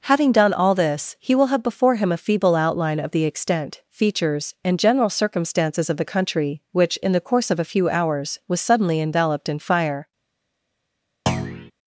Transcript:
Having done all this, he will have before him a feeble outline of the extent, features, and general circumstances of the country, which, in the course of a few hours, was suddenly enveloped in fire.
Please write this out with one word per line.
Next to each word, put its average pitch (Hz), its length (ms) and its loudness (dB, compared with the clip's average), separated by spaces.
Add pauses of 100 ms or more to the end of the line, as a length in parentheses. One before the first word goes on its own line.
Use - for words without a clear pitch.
Having 277 260 4
done 208 220 4
all 190 200 2
this, 156 460 -2
he - 160 0
will 269 120 4
have 254 140 0
before 247 340 0
him 202 160 0
a 170 60 0
feeble 185 380 2
outline 160 440 0
of 151 120 -6
the 160 120 0
extent, 156 680 -4
features, 165 720 -2
and 180 160 0
general 240 320 2
circumstances 170 800 -2
of 151 60 -2
the 156 80 -4
country, 156 580 -2 (100)
which, 175 260 2
in 190 140 -2
the 180 100 2
course 247 300 -2
of 170 80 0
a 165 60 -2
few 185 260 0
hours, 156 560 -2
was 180 140 -2
suddenly 175 400 2
enveloped 156 480 -2
in 151 100 -4
fire. 151 480 -2 (1800)